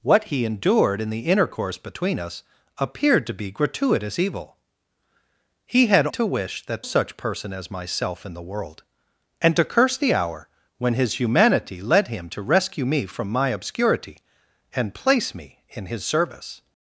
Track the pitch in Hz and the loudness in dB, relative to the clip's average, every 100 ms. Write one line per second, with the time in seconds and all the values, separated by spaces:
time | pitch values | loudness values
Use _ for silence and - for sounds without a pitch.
0 | 120 208 - 139 113 104 175 233 120 101 | 6 4 4 0 0 0 2 4 4 2
1 | 110 110 147 202 151 - 95 - - - | -2 -2 2 2 2 0 -4 -4 -10 -4
2 | 185 120 85 - _ _ _ - 135 - | -2 -2 -4 -10 _ _ _ -4 -4 0
3 | 294 202 120 98 101 98 147 - 277 135 | 2 4 0 -6 -8 -2 -2 0 0 2
4 | 104 - 190 110 76 _ _ _ _ _ | 0 -2 -2 -4 -10 _ _ _ _ _
5 | _ _ _ _ _ _ _ 247 226 190 | _ _ _ _ _ _ _ 2 6 6
6 | 139 - 220 123 92 - - 113 - - | 4 0 0 0 -2 -8 -6 -6 0 0
7 | 104 - 117 98 101 95 90 95 90 - | 0 -4 -6 -6 -8 -8 -8 -8 -8 -6
8 | 110 87 98 85 87 104 82 80 _ _ | -6 -6 -10 -10 -8 -6 -8 -12 _ _
9 | _ _ _ _ 165 165 160 - 254 - | _ _ _ _ 2 4 2 4 2 2
10 | 277 120 85 78 - _ _ _ 123 117 | 0 0 0 -6 -14 _ _ _ 0 2
11 | 123 - 117 135 233 143 - 90 101 180 | 0 0 2 4 4 2 -2 -10 2 2
12 | 165 107 85 - 101 175 - - 127 151 | 2 -8 -8 -8 0 0 0 -4 -2 -2
13 | 98 - 101 120 135 104 - - 233 143 | -2 -6 -4 -2 0 -2 -6 -2 0 0
14 | - 80 _ _ _ _ _ - 110 - | -4 -18 _ _ _ _ _ -4 -4 -2
15 | 262 269 - 85 71 _ _ - 90 113 | 2 2 0 -10 -14 _ _ -10 -6 -6
16 | - 156 165 - - - _ _ | -2 0 -2 -6 -16 -18 _ _